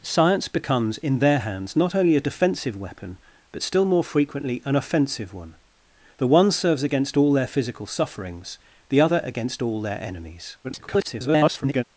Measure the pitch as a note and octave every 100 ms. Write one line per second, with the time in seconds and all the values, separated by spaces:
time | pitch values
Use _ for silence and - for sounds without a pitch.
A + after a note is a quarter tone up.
0 | - - E3 G3 - B2+ - B2+ A2+ A2
1 | D3 C3 C#3+ C#3+ G#2+ F#2+ F#2+ D3+ F3 F#3+
2 | F3 D3+ C#3 - F3+ F3+ C3 G2 G2 -
3 | F#2 F2+ _ _ _ - - F#3 F#3+ F3
4 | E3 D3 C#3+ C#3 C3+ A#2+ C#3 C#3 - D#3+
5 | C3+ - G2 F#2+ E2 - _ _ _ _
6 | _ _ B2+ D#3 G3+ F#3 F3+ C#3+ C#3 C3+
7 | C#3 C#3+ D3 C#3 B2 C#3+ A#2+ - G#2 -
8 | D3+ - F#2 F2 F2 - _ _ _ C3+
9 | D#3+ E3+ C3 A#2+ A#2+ - A#2+ A2 G#2+ G2+
10 | - F#2 E2 F2 - - C3 C3+ - G2+
11 | - A2 B2 D#3 D3+ - C#3 C3+ B2